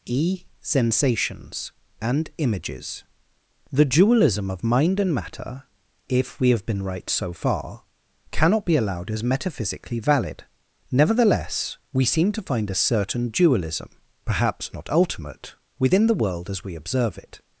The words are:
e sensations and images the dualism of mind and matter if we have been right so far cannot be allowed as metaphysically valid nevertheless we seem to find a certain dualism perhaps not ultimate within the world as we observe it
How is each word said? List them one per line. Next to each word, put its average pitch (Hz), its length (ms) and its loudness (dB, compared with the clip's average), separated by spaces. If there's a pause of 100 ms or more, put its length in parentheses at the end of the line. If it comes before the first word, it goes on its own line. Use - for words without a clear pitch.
e 165 400 -2 (140)
sensations 113 1120 -2 (280)
and 131 380 -2
images 95 640 -4 (680)
the 143 140 4
dualism 139 640 4
of 92 140 -6
mind 143 360 2
and 190 140 0
matter - 520 -8 (440)
if 127 300 0
we 127 100 4
have 117 160 2
been 101 160 -2
right 92 280 -6
so 90 240 -4
far 104 500 -4 (480)
cannot 196 340 4
be 170 100 2
allowed 98 360 -2
as 110 120 -4
metaphysically 123 760 -4
valid 110 460 0 (460)
nevertheless 156 840 2 (160)
we 131 100 2
seem 170 280 2
to 208 100 -6
find 113 300 -2
a - 40 -2
certain 120 540 0
dualism 110 600 0 (360)
perhaps 104 480 -2
not - 160 -10
ultimate 123 640 -2 (240)
within 175 300 4
the 220 80 2
world 92 340 -2
as 98 140 -6
we 92 120 -8
observe 110 440 -2
it - 220 -20 (200)